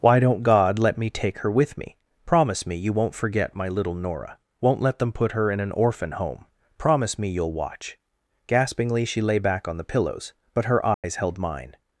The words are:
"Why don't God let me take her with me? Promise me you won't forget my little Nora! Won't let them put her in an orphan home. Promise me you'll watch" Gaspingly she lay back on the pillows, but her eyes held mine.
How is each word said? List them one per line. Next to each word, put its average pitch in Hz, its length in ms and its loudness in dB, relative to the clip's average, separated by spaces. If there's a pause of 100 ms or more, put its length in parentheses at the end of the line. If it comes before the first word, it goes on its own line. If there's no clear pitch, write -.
"Why 120 180 8
don't 123 220 2
God 104 380 4
let 110 180 2
me 113 140 -4
take - 280 -4
her 107 120 -2
with 131 260 2
me? - 180 -12 (300)
Promise 151 400 2
me 90 100 -4
you 95 160 -2
won't 107 220 0
forget 107 400 -2
my 95 160 -6
little 92 240 -2
Nora! 87 460 -8 (200)
Won't 127 220 2
let 131 160 0
them 117 160 0
put 113 200 0
her 107 180 2
in 101 80 -2
an 101 120 -4
orphan 107 420 0
home. 78 320 -6 (340)
Promise 143 400 0
me 104 100 -2
you'll 85 240 -2
watch" - 460 -8 (480)
Gaspingly 120 580 0
she 113 160 -2
lay 107 160 2
back 98 300 0
on 85 100 -6
the 85 60 -8
pillows, - 500 -2 (220)
but 113 100 0
her 120 180 2
eyes - 340 -2
held 90 200 -4
mine. 71 380 -8 (240)